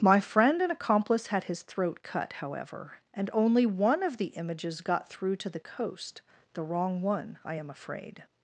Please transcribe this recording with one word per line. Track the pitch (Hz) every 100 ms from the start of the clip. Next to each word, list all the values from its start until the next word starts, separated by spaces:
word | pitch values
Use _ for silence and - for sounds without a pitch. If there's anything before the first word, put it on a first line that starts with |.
My | 190 202
friend | - 214 247 339
and | 359
accomplice | 339 - 208 208 226 -
had | 196
his | - 170
throat | - - 180 -
cut, | - 170 -
however, | - 143 143 - - 147 - _
and | - 196
only | 220 220 240 240
one | 190 208 320
of | 370 240
the | 294
Images | 180 170 165 170 160
got | - 175 -
through | - 190 190
to | 190
the | 160
coast | - - 233 180 - - _ _ _
the | -
wrong | 160 175 185 180
one, | 190 196 - 160
I | -
am | 160 147
afraid." | 143 - - - - - _